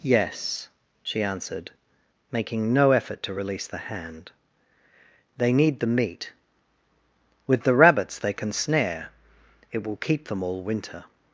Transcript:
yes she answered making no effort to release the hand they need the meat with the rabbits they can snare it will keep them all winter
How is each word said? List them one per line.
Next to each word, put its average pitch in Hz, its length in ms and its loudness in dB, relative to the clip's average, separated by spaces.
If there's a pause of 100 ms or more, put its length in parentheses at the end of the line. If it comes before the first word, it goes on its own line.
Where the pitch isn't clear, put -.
yes - 640 0 (340)
she - 180 -4
answered 92 480 -4 (640)
making 113 400 -2
no 135 200 6
effort 117 320 0
to 98 100 -8
release 98 340 -6
the - 220 -10
hand 82 420 -12 (1040)
they 123 160 2
need 143 280 4
the 117 140 2
meat 107 380 -2 (1120)
with 127 180 2
the 127 120 4
rabbits 135 420 6
they 101 140 -2
can 107 220 -4
snare 98 560 -2 (640)
it 110 140 -4
will 107 120 -6
keep 156 300 -4
them 98 140 -4
all 92 220 -4
winter 95 400 -6 (300)